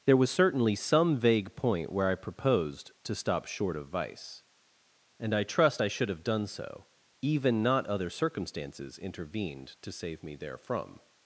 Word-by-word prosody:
There 135 -1 +8
was 130 0 +4
certainly 130 - +4
some 155 +8 +4
vague 115 -2 +3
point 115 - 0
where 95 0 +1
I 95 - +3
proposed 80 - -1
to - - -4
stop - - -1
short 95 -6 -3
of 70 -2 -9
vice; - - -7 0.7
and 110 -1 -2
I 105 - +3
trust 140 +8 +4
I - - +3
should 100 - -1
have 85 -5 -5
done 110 -2 0
so, - - -10 0.4
even 135 -6 +2
not 130 +2 +3
other 100 -4 -2
circumstances 90 - -5
intervened 90 -6 -8
to - - -10
save 80 -3 -8
me 75 -3 -10
therefrom. 70 - -7
105 Hz, 165 wpm, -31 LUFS, 90-130 Hz, 0.7 s, There